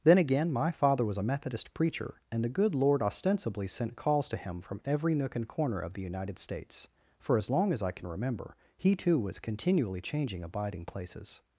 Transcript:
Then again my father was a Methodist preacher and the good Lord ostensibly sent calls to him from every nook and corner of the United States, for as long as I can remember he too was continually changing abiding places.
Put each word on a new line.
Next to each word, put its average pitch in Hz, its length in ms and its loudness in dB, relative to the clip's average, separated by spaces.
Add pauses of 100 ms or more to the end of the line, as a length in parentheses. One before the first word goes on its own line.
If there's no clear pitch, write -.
Then 175 140 10
again 160 340 2
my 139 200 2
father 139 340 4
was 101 120 0
a 95 60 0
Methodist 127 500 -2
preacher - 480 -2 (100)
and 113 120 0
the 120 60 0
good 190 240 2
Lord 139 300 4
ostensibly 104 640 0
sent 117 280 -2
calls 147 340 0
to 104 80 -2
him 87 240 -6
from 95 220 -8
every 147 300 0
nook 139 220 -2
and 117 120 -2
corner 123 320 -2
of 85 140 -4
the 95 80 -6
United 92 380 -4
States, - 480 -8 (320)
for 127 180 2
as 107 140 0
long 170 240 2
as 107 80 -2
I 92 100 0
can - 160 -10
remember 107 480 -4 (220)
he 190 180 2
too 170 240 2
was 98 200 -2
continually 110 600 0
changing 117 420 -4
abiding 87 440 -4
places. - 560 -10 (160)